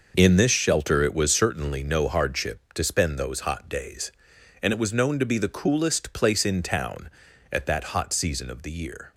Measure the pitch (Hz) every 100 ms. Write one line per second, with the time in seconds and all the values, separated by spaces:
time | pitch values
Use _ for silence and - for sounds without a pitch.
0 | _ - 92 90 123 - - 80 73 73
1 | 73 - 76 - 113 - 73 69 71 78
2 | 73 82 69 - - - _ - - -
3 | 87 67 67 65 - 69 - 69 65 -
4 | - _ _ - - - 98 107 110 117
5 | 131 147 123 117 95 - 143 151 160 -
6 | - - 117 110 104 95 85 82 62 50
7 | - - - - _ - - 78 - 92
8 | - - 87 65 64 62 76 82 73 -
9 | -